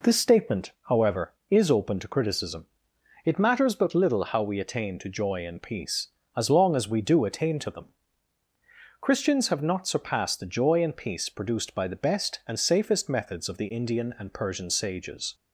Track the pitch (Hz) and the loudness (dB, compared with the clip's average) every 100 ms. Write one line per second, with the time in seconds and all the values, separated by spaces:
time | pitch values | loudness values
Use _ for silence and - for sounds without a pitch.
0 | - 226 - 226 - 101 - _ - 120 | 4 2 6 4 6 -4 -4 _ 0 4
1 | 107 92 82 _ _ 208 190 113 - 95 | 4 2 -6 _ _ 2 6 2 2 -4
2 | - 139 107 - 87 82 - _ _ _ | -2 -2 0 -2 -6 -10 -14 _ _ _
3 | _ - - 160 214 247 269 208 180 165 | _ -4 -2 2 2 4 2 2 2 4
4 | 185 107 87 113 104 101 95 123 104 90 | 4 2 0 0 0 -2 -4 -4 -4 -6
5 | 101 95 101 92 85 85 - 107 69 - | -8 -4 -2 -2 -6 -10 -8 -8 -6 -8
6 | - _ _ - 117 156 190 143 101 110 | -8 _ _ -4 2 4 4 2 0 -2
7 | 104 165 104 - 160 156 - - 87 _ | 2 2 2 -2 -4 -2 -6 -12 -18 _
8 | _ _ _ _ _ _ _ - - _ | _ _ _ _ _ _ _ -20 -20 _
9 | - 262 - 277 - 151 151 185 - - | 0 2 2 2 0 0 0 -2 -2 -4
10 | - 123 92 - 90 113 139 170 165 - | -2 -2 -2 -4 -6 0 2 2 0 -4
11 | 117 87 - - 104 110 - - 92 92 | -8 -6 -8 -6 -4 -2 -2 -4 -4 -2
12 | 143 196 - - - 113 - 175 214 202 | -2 0 -4 -8 -8 -4 2 2 2 -2
13 | - 127 - 90 - 90 104 117 120 117 | 0 -4 -2 -8 -8 -6 -6 -4 -2 -2
14 | 117 - 98 - 101 92 90 - 104 92 | -4 -8 -12 -4 -4 -4 -4 -4 -4 -6
15 | - - - - _ | -10 -10 -12 -12 _